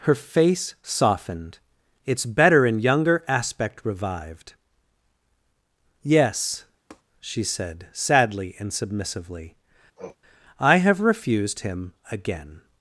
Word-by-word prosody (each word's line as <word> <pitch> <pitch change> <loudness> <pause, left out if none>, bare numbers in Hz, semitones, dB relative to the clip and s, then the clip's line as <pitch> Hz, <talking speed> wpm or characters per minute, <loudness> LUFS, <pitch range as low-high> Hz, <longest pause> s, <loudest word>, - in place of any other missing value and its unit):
Her 150 - +4
face 165 +6 +1
softened; 85 0 -2 0.5
its 130 0 -1
better 140 +5 +6
and 110 -2 0
younger 160 +7 +2
aspect 120 -4 -3
revived. 90 -6 -8 1.5
"Yes," 150 -5 +1 0.6
she - - -6
said, 90 0 -6
sadly 105 - +1
and 105 0 -9
submissively; 90 -5 -7 1.0
"I - - +7
have 195 +2 +3
refused 120 - 0
him 90 -4 -9 0.2
again." 85 -8 -9
110 Hz, 95 wpm, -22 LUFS, 90-145 Hz, 1.5 s, I